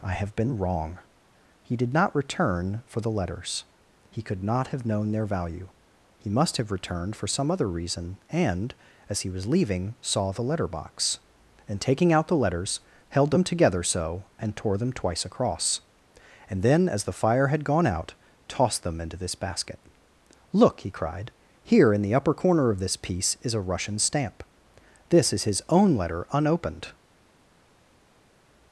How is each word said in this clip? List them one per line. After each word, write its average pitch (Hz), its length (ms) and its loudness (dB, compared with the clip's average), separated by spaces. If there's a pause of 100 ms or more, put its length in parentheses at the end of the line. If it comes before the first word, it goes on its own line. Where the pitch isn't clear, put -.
I 95 100 -4
have 101 220 -6
been 113 220 0
wrong. 90 420 -2 (640)
He - 140 -4
did 123 180 -2
not 170 220 2
return 110 720 0
for - 140 -6
the 113 100 -2
letters. - 540 -4 (440)
He 110 140 -10
could 95 200 -6
not 120 240 0
have 127 180 -8
known 107 260 0
their 107 160 0
value. 90 420 -6 (480)
He - 120 -8
must 127 280 2
have 104 140 -4
returned 90 440 -6
for - 120 -6
some 143 240 -2
other 170 180 0
reason, 87 480 -6 (120)
and, 120 440 -2 (360)
as 104 120 -4
he 98 80 -6
was 92 160 -6
leaving, 107 560 0
saw 98 300 -2
the 98 100 -6
letter 127 260 -2
box, - 520 -6 (480)
and 101 120 -6
taking 165 320 2
out 156 160 4
the 185 80 2
letters, 95 440 0 (300)
held 139 220 2
them 139 120 4
together 123 400 2
so 85 420 -2 (140)
and 107 160 -4
tore 98 220 0
them 120 140 -2
twice 90 320 -4
across, - 580 -2 (680)
and 92 140 -2
then, 160 260 6
as 104 140 -2
the 92 100 -4
fire 123 340 4
had 151 160 0
gone 147 240 2
out, 82 280 -4 (320)
tossed - 360 0
them 82 160 -4
into 82 180 -8
this 90 180 -6
basket. - 440 -6 (720)
Look!' 208 300 4
he 101 100 -6
cried, 87 400 -8 (320)
'here 160 300 6
in 104 100 2
the 98 100 0
upper 139 200 2
corner 160 360 4
of 101 100 0
this 92 180 -2
piece - 440 -4
is 117 120 -4
a 110 80 -2
Russian 92 360 -4
stamp. 123 460 -2 (680)
This 175 220 6
is 101 120 -2
his 101 260 0
own 180 260 6
letter 87 360 -2
unopened! 147 580 0 (1800)